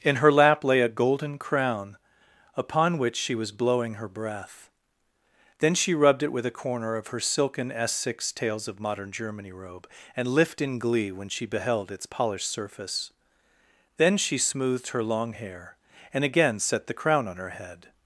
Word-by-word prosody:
In 145 -2 +4
her 150 +2 +8
lap 150 +1 +7
lay 130 -2 +5
a 120 - +4
golden 135 +5 0
crown, 120 -9 -2 0.6
upon 165 +2 +1
which 120 -2 -1
she 125 - -1
was 110 -2 -4
blowing 120 +1 0
her 110 +1 -9
breath. 105 0 -10 0.9
Then 155 +3 +4
she 180 +1 +3
rubbed 145 -2 +5
it 150 - 0
with 125 0 -4
a 125 - -4
corner 120 -4 -4
of 110 - -7
her 120 - -6
silken 135 0 0
S 115 -2 -2
six 120 -3 -2
Tales 110 -2 -4
of 100 -2 -11
Modern 105 -2 -6
Germany 105 -2 -9
robe, 90 -1 -16 0.3
and 125 0 -2
lift 160 +4 +2
in 135 -4 -2
glee 115 -4 0
when 100 +1 -12
she 110 +5 -5
beheld 110 -4 -3
its 95 - -9
polished - - -3
surface. - - -5 0.9
Then 185 +5 +5
she 145 - +1
smoothed 130 -1 0
her 120 -3 -2
long 115 +1 -2
hair, 95 -4 -14 0.4
and 135 +1 0
again 145 -6 +4
set - - -1
the - - -5
crown 150 -6 +2
on 90 -1 -10
her 95 -1 -9
head. 85 -1 -14
120 Hz, 185 wpm, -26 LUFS, 105-140 Hz, 0.9 s, her